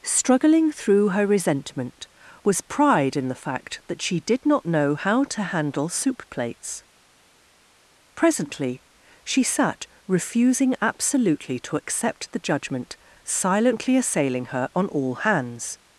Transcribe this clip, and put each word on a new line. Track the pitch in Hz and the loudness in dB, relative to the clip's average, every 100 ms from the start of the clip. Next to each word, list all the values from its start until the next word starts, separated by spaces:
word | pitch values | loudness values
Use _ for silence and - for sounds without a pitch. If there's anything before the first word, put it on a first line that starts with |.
Struggling | - - - 254 311 320 320 | 0 0 4 4 6 6 4
through | - - 202 208 | 0 2 4 4
her | 190 202 | 2 2
resentment | 202 175 139 - - 123 _ - _ - - | 2 2 -2 -4 -8 -8 _ -20 _ -20 -2
was | 208 185 | 0 0
pride | - - 294 175 135 | -2 2 4 4 2
in | 143 131 | 0 -4
the | |
fact | 123 - 131 - - - | -6 -6 -6 -8 -16 -10
that | 170 | -8
she | - 170 | -4 -4
did | - 240 | 0 0
not | 302 285 | 2 2
know | 165 165 143 | 2 2 2
how | 147 190 233 277 | 0 0 0 0
to | - | -4
handle | 180 175 151 139 147 | -4 -2 -2 -2 -4
soup | - 277 254 - | -2 -2 -4 -10
plates. | - 120 - - - _ _ _ _ _ _ _ _ _ _ _ _ _ - | -8 -6 -8 -12 -14 _ _ _ _ _ _ _ _ _ _ _ _ _ 0
Presently | 330 302 151 - 131 127 _ _ _ - | 0 2 -6 -4 -6 -6 _ _ _ -18
she | - - | -2 0
sat | - - 208 - - - - | 0 0 0 -2 -14 -16 -2
refusing | 185 - 233 247 247 262 254 | -2 0 2 2 4 0 2
absolutely | 208 - - 269 214 147 - 127 | -2 -2 -2 2 2 0 -4 -8
to | - 156 | -4 -6
accept | - - 233 - - | -4 -4 -4 -4 -10
the | - | -8
judgment | - 143 - 131 - - - - | -2 -4 -2 -8 -8 -16 -20 -18
silently | - - 190 202 240 226 - 262 | -8 -2 0 2 2 0 2 2
assailing | 240 170 139 127 120 | 2 0 0 -2 -4
her | 131 127 | -4 -2
on | 180 180 | -2 -2
all | 151 131 123 | -2 -2 -2
hands. | 214 180 123 120 - - _ | 0 0 -2 -10 -12 -14 _